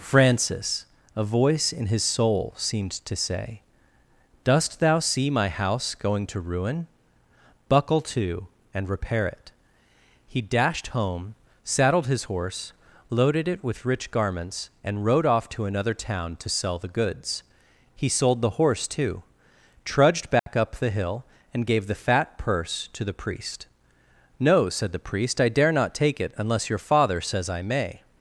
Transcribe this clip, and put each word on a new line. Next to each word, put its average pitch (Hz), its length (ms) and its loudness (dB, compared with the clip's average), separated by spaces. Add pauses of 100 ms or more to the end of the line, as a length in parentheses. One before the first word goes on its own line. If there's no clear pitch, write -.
"Francis," 123 840 2 (300)
a 110 80 0
voice 127 480 2
in 165 140 -6
his 104 180 0
soul 104 540 0
seemed 98 340 -4
to - 240 -8
say, 101 460 -6 (800)
"dost 139 360 2
thou 160 180 4
see 139 320 0
my 117 180 2
house 101 460 -2
going 101 320 -2
to 101 140 -8
ruin. 92 480 -4 (840)
Buckle 147 320 4
to 92 460 -4 (260)
and 95 160 -4
repair 101 380 -2
it." - 240 -10 (760)
He 127 140 -4
dashed 123 460 0
home, 98 480 -4 (280)
saddled 143 440 2
his 131 160 0
horse, 92 500 -6 (360)
loaded 143 400 2
it 180 120 -4
with 113 240 -6
rich 127 280 -2
garments 95 560 -4 (140)
and 104 200 -4
rode 131 220 4
off 117 240 2
to 110 160 -4
another 101 300 0
town 85 400 -6
to - 140 -12
sell 90 280 -2
the 90 100 -8
goods. 95 540 -4 (540)
He 139 140 -2
sold 127 320 2
the 113 200 0
horse 143 260 2
too; 92 360 -4 (600)
trudged 160 460 4
back - 260 0
up 113 200 0
the 123 160 -2
hill 101 340 -4 (300)
and 120 100 -2
gave 110 220 2
the 104 80 -2
fat 131 420 0
purse - 560 -2
to - 100 -8
the 98 140 -6
priest. - 480 -8 (760)
"No," 135 300 4
said 95 220 -4
the 87 140 -8
priest, 113 360 -2
"I 123 80 4
dare 139 220 4
not 135 240 0
take 151 260 0
it 87 160 -4
unless 107 320 -2
your 107 100 0
father 131 400 2
says 92 300 -4
I 90 140 -4
may." 113 400 -4 (180)